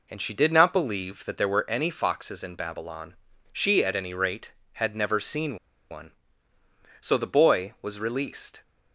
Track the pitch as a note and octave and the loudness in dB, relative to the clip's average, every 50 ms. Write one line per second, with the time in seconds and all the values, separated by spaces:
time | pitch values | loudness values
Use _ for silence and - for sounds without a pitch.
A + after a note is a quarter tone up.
0 | _ _ - G2+ - - G#2+ G#2 C#3+ D#3+ D#3+ D#3+ E3+ F3+ - F#3+ D#3 A#2 G#2 G2 | _ _ -10 -8 -8 -8 0 2 2 4 8 6 6 6 6 0 0 2 -2 -4
1 | F#2 F#2 G2 - - - G2 - G#2 G2 G2 G#2 - - A2 B2+ D3+ E3+ D#3 - | -4 -6 -10 -10 -10 -10 -2 0 0 2 2 2 2 0 -2 -2 -2 -4 -2 0
2 | A2+ F#2 E2 - - - G#2 F2+ F#2+ F2+ F2 E2+ F2 E2 E2 E2+ E2 E2 E2 D#2+ | 0 0 0 -2 -6 -10 -8 -8 -8 -10 -8 -8 -8 -8 -6 -8 -10 -10 -10 -10
3 | D#2+ E2 - - _ _ - _ _ _ - - - G3+ G#3 F#3 A#2+ F#2+ G2 G2 | -12 -14 -16 -20 _ _ -20 _ _ _ -6 -2 0 2 2 4 2 2 0 -2
4 | F#2 F2+ F2+ F2+ F#2+ F#2 F#2 A2+ - - _ _ _ _ _ - A2+ G#2+ G#2 G#2+ | -4 -4 -2 0 0 0 -2 -6 -10 -18 _ _ _ _ _ -4 -4 -4 0 -2
5 | G#2+ G2+ G#2+ G#2 - - - D3+ D#3+ D3+ A#2 F2+ _ _ _ _ _ _ D#2+ D#2 | 0 0 0 -2 -2 -4 -4 -4 -4 -4 -6 -8 _ _ _ _ _ _ -16 -14
6 | D2+ D#2+ _ _ _ _ _ _ _ _ _ _ _ _ _ _ - - - - | -14 -18 _ _ _ _ _ _ _ _ _ _ _ _ _ _ -20 -20 -20 -18
7 | - - C#3+ A#2+ A2+ F#2+ - C#3 D#3+ D#3+ A#2 F#2 F#2 G2+ - _ - G#2 G2+ G#2 | 0 2 2 2 2 4 6 6 8 8 6 4 2 -6 -12 _ -8 -8 -6 -4
8 | A2 A#2 A#2+ C3+ C#3+ - - - - - - - _ _ _ _ _ _ | -6 -4 -2 -4 -6 -6 -10 -12 -14 -14 -16 -20 _ _ _ _ _ _